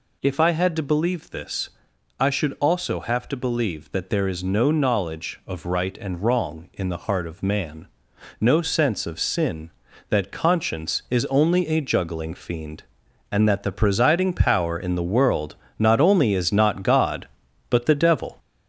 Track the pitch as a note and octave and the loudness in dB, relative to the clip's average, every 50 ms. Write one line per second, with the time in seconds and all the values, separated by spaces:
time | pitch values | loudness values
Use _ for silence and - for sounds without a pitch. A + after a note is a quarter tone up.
0 | _ _ _ _ - C#3 C3 - D#3+ E3+ E3 D#3+ F3+ F3+ E3 D#3+ D3 C3+ D3+ D3+ | _ _ _ _ -2 -2 2 2 2 2 2 2 0 0 0 -2 0 0 0 0
1 | E3 F3+ F#3 E3 - - - D2+ D2 - - - - - _ _ _ _ _ _ | 2 -2 -4 -6 -10 -12 -12 -12 -10 -8 -8 -8 -8 -10 _ _ _ _ _ _
2 | _ _ _ - C3+ C#3 C3+ - - C#3 - _ C#3+ D3+ F3 F3 - - G#2 E2+ | _ _ _ 0 0 0 0 0 -2 -2 -2 _ 0 0 2 0 -2 -4 -4 -4
3 | - - A#2 B2 - - C#3+ B2+ B2+ B2 A#2+ A#2+ A#2 G2+ E2 D2+ - _ - F#2+ | -2 -2 -4 -4 -2 -6 -6 -4 -2 -2 0 0 -2 -2 -4 -6 -10 _ -6 -6
4 | F#2 - G#2 G2+ G2 F#2+ F#2 F2 F2+ F#2 F#2+ G#2+ A#2+ D3 D#3+ D#3 C#3 C3 A#2+ G#2+ | -2 0 0 0 0 0 -2 -2 -2 0 0 2 2 2 2 2 2 2 0 0
5 | F2+ E2 D#2+ D#2+ D#2 - - - _ - F#2+ E2+ - F2 F2+ F2+ F#2 F#2+ F#2+ - | 0 -2 -6 -8 -10 -12 -12 -14 _ -8 -8 -6 -2 -2 0 0 0 -2 -4 -6
6 | - G2 F2+ E2+ G2 A2+ B2+ A#2+ F#2 D2 D#2+ D#2+ E2+ - _ - G2 F#2 F2+ D#2+ | -6 -6 -4 0 0 0 2 2 0 -4 -6 -12 -16 -16 _ -4 -2 -2 -2 -4
7 | - - G2 F#2 E2+ E2 D#2 - - G2 G2+ G#2 F2 D2+ D#2 D#2 - - _ _ | -2 -2 -2 -2 -2 -6 -6 -2 -2 0 0 0 -2 -6 -10 -14 -16 -18 _ _
8 | _ _ _ _ - - - _ A2 A#2 C#3+ E3+ E3 - - - D3+ C3 G#2 - | _ _ _ _ -20 -20 -6 _ 2 2 4 2 0 -2 0 0 0 0 0 -2
9 | - F2 D#2+ - - - - E3+ D#3+ A#2+ D#2+ D#2 D#2+ E2 _ _ _ _ - - | -6 -8 -6 -6 -6 -4 -2 -2 -2 -2 -2 -6 -10 -14 _ _ _ _ -20 -20
10 | _ _ A2+ G2+ F#2 - - - - E3 F3+ E3+ - - - D#2+ D#2+ - - - | _ _ 0 0 0 -2 -8 -2 0 0 0 0 -2 -4 -6 -6 -6 -6 -8 -8
11 | - _ B2+ A#2+ A#2+ - C3+ C#3 D#3 E3 F3 F#3 F3 - D#3 D#3+ C#3 - - G2 | -4 _ -2 -2 0 2 2 2 4 4 2 0 0 0 -2 -2 0 0 0 0
12 | F2 E2+ E2+ D#2+ D#2+ D#2+ E2+ - - - F2 D#2+ D#2 D2+ D#2 - - _ _ _ | 0 -2 -4 -6 -4 -6 -8 -10 -8 -8 -8 -6 -6 -8 -10 -12 -14 _ _ _
13 | _ _ _ _ _ _ G#2 G2+ G#2+ G#2+ G2+ G2 - G2+ F#2+ - - G#2 G2 G2+ | _ _ _ _ _ _ 0 2 4 4 2 2 0 -6 0 2 2 2 4 4
14 | A#2+ C#3+ E3 F3 F#3 F#3+ F3+ - - B2+ A2+ F#2+ F2 E2+ E2+ E2+ - F2+ F2+ F2 | 2 2 2 2 0 -2 2 2 2 2 4 2 2 0 -2 -2 -2 -2 0 0
15 | F2 F2 G2 B2 C#3 B2 F2+ D#2 D2+ D2+ - _ _ - _ - A2 A2+ A2+ A2+ | 0 0 2 2 4 4 2 0 -2 -6 -10 _ _ -20 _ 0 2 4 4 4
16 | D3 F#3 G#3 F#3 C#3 G#2+ G2+ F#2 F2 - G#2 G#2 A2 G#2+ F2 D#2 - - C3 C3+ | 4 4 4 4 4 2 2 0 0 0 2 2 2 2 0 0 0 2 2 2
17 | G#2 D2+ D2+ D#2 - - _ _ _ _ _ _ _ _ B2 A#2+ - - D3+ C#3+ | 2 0 -2 -8 -10 -16 _ _ _ _ _ _ _ _ 0 2 4 2 2 4
18 | E3 E3+ D#3+ - D#3+ - - - _ _ _ _ _ | 4 2 2 2 -2 -10 -10 -14 _ _ _ _ _